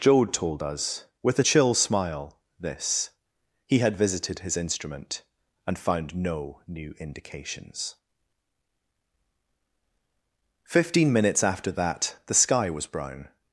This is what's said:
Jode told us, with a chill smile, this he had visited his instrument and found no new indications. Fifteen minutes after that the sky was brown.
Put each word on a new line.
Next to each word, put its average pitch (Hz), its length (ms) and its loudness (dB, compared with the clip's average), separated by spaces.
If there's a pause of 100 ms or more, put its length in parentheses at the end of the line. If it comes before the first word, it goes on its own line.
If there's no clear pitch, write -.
Jode 135 320 6
told 78 300 -4
us, 73 420 -6 (180)
with 123 160 2
a 135 60 4
chill 131 320 6
smile, 85 640 -2 (220)
this - 480 -4 (560)
he 131 140 2
had 110 180 2
visited 92 440 -2
his 92 140 -6
instrument 78 680 -8 (440)
and 95 120 -4
found 80 360 -2
no 80 520 -6
new 80 320 -12
indications. - 960 -12 (2750)
Fifteen 170 480 4
minutes 107 320 4
after 95 260 -2
that 87 460 -4 (100)
the 110 80 -4
sky 117 360 2
was 76 180 -8
brown. 69 400 -10 (240)